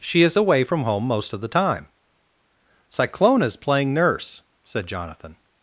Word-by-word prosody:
"She 170 -1 +4
is 170 -1 +3
away 195 -10 +4
from 140 +2 -1
home 105 -1 -1
most 110 -4 -3
of 105 - -8
the 115 - -7
time." - - 0 1.0
"Cyclona's 220 +6 +2
playing 140 -1 0
nurse," 170 +4 0 0.2
said - - -7
Jonathan. 85 -3 -11
130 Hz, 150 wpm, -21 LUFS, 105-170 Hz, 1.0 s, She